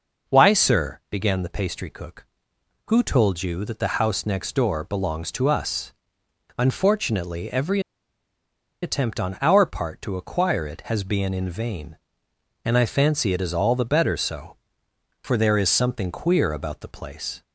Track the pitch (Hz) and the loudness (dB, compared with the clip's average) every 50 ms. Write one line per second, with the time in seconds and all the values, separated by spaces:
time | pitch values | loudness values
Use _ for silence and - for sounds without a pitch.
0 | _ _ _ _ _ _ - 131 143 190 214 - - - 123 87 73 69 - - | _ _ _ _ _ _ 6 8 8 8 6 4 4 4 2 2 2 -2 -8 -14
1 | _ _ - 98 95 104 95 95 90 85 - - 98 90 - - 92 80 _ - | _ _ -6 -2 0 0 0 0 -2 -4 -4 -4 -4 -4 -4 -6 -10 -10 _ -12
2 | 85 76 _ - - _ _ _ _ _ _ _ _ _ _ _ _ - 220 240 | -12 -12 _ -18 -20 _ _ _ _ _ _ _ _ _ _ _ _ 2 2 2
3 | 240 - - 131 110 101 92 85 90 90 85 87 104 104 113 _ - 95 - - | 2 4 4 4 4 4 2 0 -4 -4 -4 -4 -4 -6 -4 _ -4 -4 0 0
4 | 113 110 104 - - 107 98 95 - - - 139 123 104 82 78 78 _ 101 98 | 0 0 0 -2 -2 -2 -2 -2 -4 -2 0 0 2 2 0 -2 -4 _ -2 -2
5 | 95 87 78 80 80 - - - 127 143 151 95 76 - - - - - _ _ | 0 -2 -2 -4 -6 -8 -4 -2 0 0 0 0 -2 -4 -6 -8 -10 -12 _ _
6 | _ _ _ _ _ _ _ _ _ _ _ - 123 131 - - - 196 214 208 | _ _ _ _ _ _ _ _ _ _ _ 0 2 2 2 4 4 4 4 2
7 | - - 113 92 87 87 85 85 92 113 - 131 143 165 196 202 190 _ _ _ | 0 -2 0 -2 -2 -4 -6 -6 -6 -4 -4 -4 -2 0 -2 -2 -2 _ _ _
8 | _ _ _ _ _ _ _ _ _ _ _ _ _ _ _ _ - - - - | _ _ _ _ _ _ _ _ _ _ _ _ _ _ _ _ -8 -4 -2 0
9 | 131 113 - - 101 92 95 - 135 151 185 208 190 - - - 85 82 73 - | 0 0 0 -2 -4 -4 -2 0 2 4 4 4 4 2 -2 -6 -6 -6 -6 -8
10 | - 107 95 90 - - - - 180 185 139 90 78 73 76 - - - 110 107 | -6 -6 -6 -6 -6 -4 -2 -2 0 0 0 -2 -2 -4 -8 -12 -6 -4 -4 -4
11 | 98 95 104 98 98 95 95 92 92 92 82 101 117 120 104 82 76 78 80 _ | -2 -2 -2 0 0 0 0 -2 -2 -4 -4 -4 -4 -4 -6 -8 -10 -12 -16 _
12 | _ _ _ _ _ _ _ _ _ _ _ _ _ 123 120 123 123 - - 139 | _ _ _ _ _ _ _ _ _ _ _ _ _ 2 2 2 2 2 2 2
13 | 139 151 151 - - 104 90 90 95 85 85 82 95 113 123 127 123 120 143 160 | 2 4 2 2 0 0 0 0 0 -2 0 2 2 2 2 0 0 2 2 2
14 | 160 113 85 - - - 80 71 73 - - _ _ _ _ _ _ _ _ _ | 2 2 0 -2 -4 -6 -6 -8 -10 -14 -18 _ _ _ _ _ _ _ _ _
15 | _ _ _ _ - - 131 107 110 107 107 104 98 - - - 127 123 123 - | _ _ _ _ -4 -2 0 2 4 4 4 2 2 2 2 0 0 0 -2 -2
16 | 98 90 - - - 170 185 170 110 80 76 76 82 78 76 _ - - - - | -4 -4 -4 -2 0 2 2 2 2 0 -2 -4 -6 -6 -8 _ -12 -16 -14 -14
17 | 87 69 76 80 - - - - _ _ | -14 -14 -12 -10 -10 -10 -12 -12 _ _